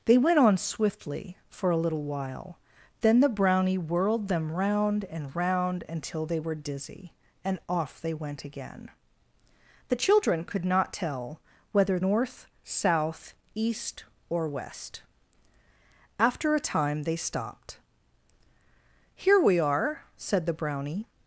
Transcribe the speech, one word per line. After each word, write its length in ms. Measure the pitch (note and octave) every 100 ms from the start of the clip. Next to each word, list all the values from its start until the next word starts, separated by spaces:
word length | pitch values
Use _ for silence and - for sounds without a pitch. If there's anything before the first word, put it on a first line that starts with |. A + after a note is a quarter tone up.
They 120 | - B3
went 220 | D4 E4
on 180 | A#3 F#3+
swiftly 800 | - - G#3+ - - C#3+ - - _
for 200 | - F#3
a 80 | E3
little 260 | E3 D#3
while, 540 | D3 C#3+ C3+ B2+ - - _ _ - _
then 180 | A3 A#3+
the 100 | C#4
Brownie 480 | G#3 F#3+ F#3 F#3 F#3
whirled 500 | D#3+ F3 G3 A3+ G3
them 240 | F3 D#3
round 540 | E3 G3 G#3 G#3 G#3 G3+
and 260 | D#3+ C#3+
round 480 | E3 F3+ F#3 F3+ F3+ -
until 380 | E3 - D#3+
they 140 | D#3 E3
were 160 | D#3+
dizzy, 580 | D#3 D3 C#3 - - F3 _ _ _
and 160 | G3 F#3+ -
off 320 | F3+ D3 -
they 120 | E3
went 300 | D#3 D3+ C#3+
again. 460 | C#3 C#3 B2+ - - _ _ _ _ _ _ _ _ _ _
The 60 |
children 480 | B3 - G#4 C4 E3
could 220 | E3+ F#3+
not 280 | F3+ F#3 -
tell 460 | - E3 C3+ B2 D#3 _ _ _
whether 280 | G3+ G3 F#3
north, 460 | F#3+ G#3+ B3+ - - _
south, 720 | - - G3 E3 D#3 D#3+ - _ _
east, 500 | G#3+ A3+ A3+ - - - _ _
or 180 | E3+ D#3+
west. 540 | C#3 - - - - - _ _ _ _ _ _ _ _ _ _ -
After 360 | A#3 - D#4
a 60 | D4+
time 420 | - F3 D3 D3+
they 140 | D3+ E3
stopped. 640 | - C3+ A2+ - - - _ _ _ _ _ _ _ _ _ _ _ _ _
"Here 260 | - F#4 G4+
we 200 | C4 F3
are," 440 | D3 C#3+ A#3+ D4+ - _
said 300 | - F#3+ E3
the 80 |
Brownie. 540 | D#3+ D3+ C#3+ C#3+ F3 A3 _